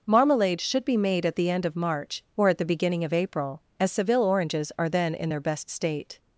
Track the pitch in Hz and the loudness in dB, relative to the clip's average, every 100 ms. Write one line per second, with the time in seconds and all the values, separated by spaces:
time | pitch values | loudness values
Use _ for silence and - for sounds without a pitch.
0 | - 220 285 269 196 175 - 262 254 233 | 4 4 6 4 2 0 -2 -2 0 0
1 | 196 185 170 165 175 180 170 165 170 147 | 2 2 0 0 0 0 -2 -2 -2 -4
2 | 143 - _ - 202 170 165 165 175 175 | -6 -12 _ 2 2 2 0 0 0 0
3 | 165 170 190 160 139 139 _ _ 190 - | 0 -2 -2 -4 -6 -8 _ _ -2 0
4 | 190 247 196 196 160 156 151 - 165 180 | 0 2 2 2 0 -4 -6 -4 -2 0
5 | 170 160 160 151 151 151 - - 165 147 | -2 -2 -4 -2 -4 -6 -8 -6 -4 -4
6 | - - _ | -10 -20 _